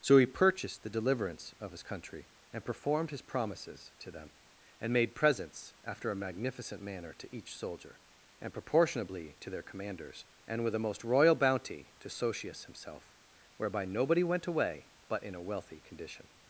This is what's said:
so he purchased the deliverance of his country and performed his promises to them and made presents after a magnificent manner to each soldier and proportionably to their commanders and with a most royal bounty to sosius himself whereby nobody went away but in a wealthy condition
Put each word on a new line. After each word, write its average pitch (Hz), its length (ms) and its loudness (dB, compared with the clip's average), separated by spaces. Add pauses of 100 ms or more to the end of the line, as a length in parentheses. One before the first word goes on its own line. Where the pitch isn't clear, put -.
so 139 140 10
he 131 80 10
purchased 185 560 2
the 110 80 -8
deliverance 110 680 -2
of 104 100 -6
his 85 140 -12
country 80 440 -10 (260)
and 113 120 -8
performed 151 460 -2
his 143 100 -8
promises 101 800 -6
to - 120 -12
them 78 200 -14 (500)
and 117 100 -2
made 120 240 4
presents 104 580 0 (120)
after 113 260 -6
a 98 60 -4
magnificent 98 640 -6
manner 92 340 -8
to - 220 -14
each - 200 -12
soldier - 420 -8 (400)
and 110 140 -8
proportionably 95 880 0
to - 80 -12
their 92 160 -6
commanders 98 640 -10 (200)
and 113 160 -4
with 113 120 0
a 110 120 0
most 104 160 -2
royal 139 320 6
bounty 131 640 0
to - 120 -12
sosius - 560 -4
himself - 500 -16 (400)
whereby 101 300 0
nobody 135 360 4
went 175 240 0
away 107 420 0 (200)
but 107 160 -2
in 101 100 -8
a 87 80 -8
wealthy 87 380 -6
condition - 480 -14 (220)